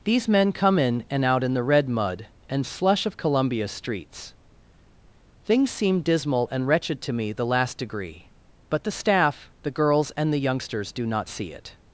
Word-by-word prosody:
These 230 +3 +2
men 200 -2 +5
come 195 -1 +3
in 120 -4 +1
and 140 -1 0
out 130 0 +3
in 130 0 0
the 125 -2 0
red 145 +1 +4
mud 110 -3 -3 0.2
and 135 0 -2
slush 190 - +1
of 215 - -4
Columbia 130 -8 0
streets. - - -9 1.1
Things 255 +5 +3
seem 190 -5 +1
dismal 150 -7 +1
and 130 0 -2
wretched 155 -2 +1
to 135 - -4
me 110 -2 -3
the 120 - -3
last 125 +1 +1
degree, 105 -9 -9 0.4
but 155 - -1
the 215 - -3
staff, 185 - +2
the 145 - -3
girls, 150 +1 +2
and 150 0 -1
the 145 - +1
youngsters 130 -6 -3
do 120 - -5
not 110 -2 -3
see - - -8
it. - - -16
135 Hz, 185 wpm, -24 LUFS, 120-165 Hz, 1.1 s, men